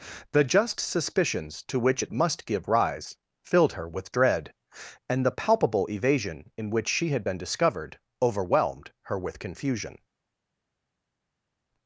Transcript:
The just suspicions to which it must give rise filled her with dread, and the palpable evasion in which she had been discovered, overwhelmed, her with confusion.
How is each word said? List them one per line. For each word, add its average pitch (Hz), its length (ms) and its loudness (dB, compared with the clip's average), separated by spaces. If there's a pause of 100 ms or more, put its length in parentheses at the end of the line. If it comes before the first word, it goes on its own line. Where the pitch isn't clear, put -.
(300)
The 147 120 6
just 202 360 2
suspicions 110 880 -2
to 131 120 -2
which 123 240 2
it 110 120 -4
must 147 340 -2
give 98 220 -2
rise 85 480 0 (260)
filled 175 300 4
her 85 160 -8
with 90 240 -8
dread, 104 420 2 (540)
and 127 180 2
the 123 80 2
palpable 123 540 2
evasion 98 680 -2
in 107 140 -6
which 113 180 0
she - 200 -2
had 131 160 -2
been 92 160 -2
discovered, 87 640 -2 (200)
overwhelmed, 101 720 0 (100)
her 98 180 -4
with 87 180 -6
confusion. 101 600 -6 (1900)